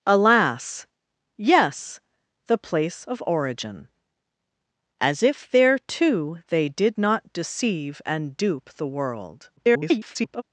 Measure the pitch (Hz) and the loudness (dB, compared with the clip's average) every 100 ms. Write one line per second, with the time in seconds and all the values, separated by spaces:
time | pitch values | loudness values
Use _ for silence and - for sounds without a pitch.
0 | - 202 208 233 156 120 - - - _ | 4 4 6 4 2 -2 -10 -16 -18 _
1 | _ _ _ - 214 339 165 - - - | _ _ _ -4 4 4 4 -4 -18 -20
2 | _ _ _ _ - 233 - 160 160 - | _ _ _ _ -2 -2 0 -2 -2 -6
3 | - 247 - 165 135 123 110 95 - _ | -12 -8 -2 -2 -2 -6 -10 -12 -18 _
4 | _ _ _ _ _ _ _ _ _ _ | _ _ _ _ _ _ _ _ _ _
5 | 131 147 247 285 - 254 254 269 - - | -2 2 0 0 0 4 4 2 -4 0
6 | 330 208 151 170 _ 165 147 143 208 208 | 0 2 -4 -10 _ -2 -2 0 -2 0
7 | 208 220 - - 165 - 240 175 143 147 | 0 0 -4 -10 -8 -4 -2 -2 -6 -10
8 | - 156 151 135 208 139 - - 147 139 | -6 -4 -4 -4 -2 -2 -8 -8 -6 -4
9 | 135 113 90 107 - _ 240 240 156 240 | -6 -6 -12 -16 -20 _ 0 2 0 -2
10 | - - 233 - - | -4 -8 -8 -8 -12